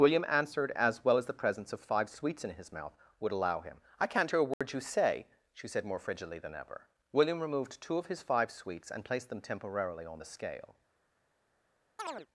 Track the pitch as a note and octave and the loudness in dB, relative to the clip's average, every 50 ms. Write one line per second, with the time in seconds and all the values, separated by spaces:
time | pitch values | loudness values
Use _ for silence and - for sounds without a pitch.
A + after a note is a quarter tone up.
0 | C#3+ C#3+ D#3 E3 F3+ - D3+ D3 D3 D3 - D3+ C#3 C3+ - - A#2 A#2 A2+ - | 8 8 6 4 2 4 2 2 2 2 -2 -2 -2 -2 2 4 4 4 4 4
1 | - B2+ A#2+ B2+ A#2+ - - - - A2 G2 A2 G2+ - - - - - A2 G#2+ | 4 6 6 6 4 0 -6 0 2 0 0 0 -6 -8 -8 -10 -2 0 0 0
2 | G#2+ G#2+ - - D3 D3+ D#3+ - - G#2 E2+ G2 F2 - - D#2 D2 D2+ - _ | 0 0 -4 -4 -4 -4 -2 -2 -6 -6 -6 -8 -12 -10 -10 -8 -8 -8 -12 _
3 | - - _ _ A2 G#2 G2+ F#2+ F#2 F2+ E2+ E2 E2 D#2+ C2+ - _ - - - | -20 -20 _ _ -2 0 2 2 2 2 2 0 -2 -8 -14 -14 _ -20 -2 -2
4 | F#3 A3+ - G3+ F3 D3+ - E3 D3+ C3 C3+ _ C3 B2 - C3 - - - G#3+ | -2 2 2 0 2 4 4 2 2 2 2 _ -4 -4 -4 -6 -6 -2 2 4
5 | F3+ A#2 D2 B1 - _ _ _ _ _ _ - - A2+ - A2 G2+ G#2 F#2+ F2 | 4 4 2 0 -6 _ _ _ _ _ _ -12 -12 -2 -2 -2 -2 0 -4 -4
6 | - - F#2+ E2+ F#2 E2 E2+ E2 D#2+ D#2 D#2 C#2+ C2 - - - - _ _ _ | -2 -4 -4 -4 -6 -8 -8 -8 -8 -8 -8 -10 -10 -10 -12 -14 -14 _ _ _
7 | _ _ - C3+ D3+ D#3 E3+ E3 D#3+ D#3 C#3+ C#3 B2+ - - - - - E3 F3 | _ _ 4 4 6 6 4 -2 -2 -2 -2 -2 -2 -4 -8 -16 -6 -2 -2 -2
8 | E3+ - F#3 - - - C3 A#2 A#2 G#2+ - - - F#2+ F2 E2 - - - - | -2 -4 -8 -8 0 2 4 4 4 2 -2 -12 -10 -8 -8 -8 -10 -10 -10 -10
9 | G#2 - B2+ B2+ B2 - A2+ G2+ - - A2 G2 - G2+ G2 G2+ F#2+ F2+ E2+ E2 | -4 -4 -4 -4 -4 -6 -10 -10 -6 -6 -6 -6 -6 -4 -2 -2 -2 -2 -4 -6
10 | E2 E2 D#2+ D#2+ D#2 - - - A2 F2+ C#2+ - - - - _ _ _ _ _ | -8 -10 -10 -12 -12 -16 -10 -8 -8 -6 -6 -8 -12 -16 -20 _ _ _ _ _
11 | _ _ _ _ _ _ _ _ _ _ _ _ _ _ _ _ _ _ _ - | _ _ _ _ _ _ _ _ _ _ _ _ _ _ _ _ _ _ _ -8
12 | F#4 F4 D4 G#3+ D#3+ _ | -8 -6 -6 -8 -10 _